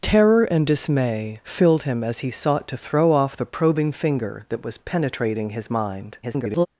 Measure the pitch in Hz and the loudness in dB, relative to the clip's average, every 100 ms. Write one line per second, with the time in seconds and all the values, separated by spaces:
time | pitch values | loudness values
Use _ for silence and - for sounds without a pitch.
0 | - 214 214 226 226 165 147 147 - 143 | 2 4 6 6 4 2 2 0 2 0
1 | 123 110 110 107 - - 175 156 143 117 | 0 -2 -6 -10 -16 2 4 4 0 -2
2 | 113 120 131 - 151 143 - 123 - 147 | -4 -4 -6 -2 0 0 -4 -12 -2 2
3 | 165 147 139 - 120 - 160 156 151 139 | 4 4 2 -4 -8 0 2 2 -2 0
4 | 156 135 107 107 110 117 123 - - 175 | -2 0 -4 -10 -8 -8 -6 -10 -4 -2
5 | 139 - 117 110 107 107 107 117 104 95 | -2 -2 -2 -2 -4 -6 -4 -4 -2 -6
6 | 104 - 123 135 117 110 175 | -12 -12 -6 -4 -4 -2 -2